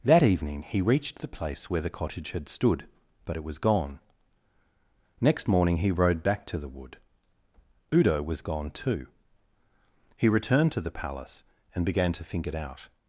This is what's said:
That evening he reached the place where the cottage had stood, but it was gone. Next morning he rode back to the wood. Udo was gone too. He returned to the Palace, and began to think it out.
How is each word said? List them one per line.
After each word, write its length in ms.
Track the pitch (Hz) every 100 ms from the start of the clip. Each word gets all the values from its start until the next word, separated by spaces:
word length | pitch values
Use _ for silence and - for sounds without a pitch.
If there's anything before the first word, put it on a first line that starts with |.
That 200 | 117 165
evening 400 | 131 87 73 73
he 180 | - 101
reached 380 | 95 143 - -
the 80 | -
place 420 | - 78 69 -
where 120 | 85
the 80 | 82
cottage 420 | - 78 - 76
had 180 | 87 71
stood, 380 | - 120 78 - _ _ _
but 120 | - 80
it 60 |
was 140 | 78 76
gone. 420 | 110 104 71 69 _ _ _ _ _ _ _ _ _ _ _ _
Next 280 | 123 - -
morning 300 | 92 87 85
he 140 | 98
rode 320 | 87 90 82
back 220 | 95 104 -
to 100 | 82
the 100 | 71
wood. 300 | 67 65 - _ _ _ _ _ _ _ _ _
Udo 280 | 165 120 76
was 200 | 76 80
gone 300 | - 78 76
too. 360 | - 135 92 62 _ _ _ _ _ _ _ _ _ _ _
He 120 | 113
returned 440 | 107 - 131 160
to 100 | -
the 80 | 82
Palace, 540 | - 73 69 65 - _ _ _
and 120 | 90 87
began 260 | 92 87
to 120 | 85
think 220 | 82 87 78
it 100 | 78
out. 340 | 73 65 - _